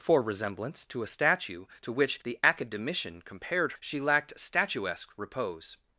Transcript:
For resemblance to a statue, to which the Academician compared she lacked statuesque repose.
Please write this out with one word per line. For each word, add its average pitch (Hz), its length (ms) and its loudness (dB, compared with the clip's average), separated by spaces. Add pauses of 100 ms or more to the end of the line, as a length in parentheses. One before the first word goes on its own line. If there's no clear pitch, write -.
For 151 220 6
resemblance 104 640 -4
to 120 160 -4
a 104 40 -4
statue, 147 600 0 (140)
to - 100 -6
which 131 320 2
the - 200 -6
Academician 113 760 0
compared 156 580 -2
she - 220 -6
lacked 147 360 2
statuesque 117 800 -2
repose. 98 640 -6 (220)